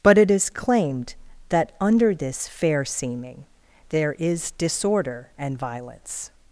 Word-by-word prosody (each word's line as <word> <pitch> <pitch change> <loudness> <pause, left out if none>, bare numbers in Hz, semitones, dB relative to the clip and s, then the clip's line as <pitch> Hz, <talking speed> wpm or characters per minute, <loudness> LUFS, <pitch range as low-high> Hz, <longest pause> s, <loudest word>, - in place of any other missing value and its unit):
But 205 0 +10
it 210 -1 +8
is 195 -1 +4
claimed 150 - 0 0.3
that 165 -2 +2
under 215 +1 +5
this 135 -6 -5
fair 150 -5 0
seeming 125 +1 -6 0.4
there 155 -2 +1
is 170 +2 -2
disorder 165 - -1
and 140 -2 -5
violence. 125 -1 -8
155 Hz, 130 wpm, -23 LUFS, 130-200 Hz, 0.4 s, But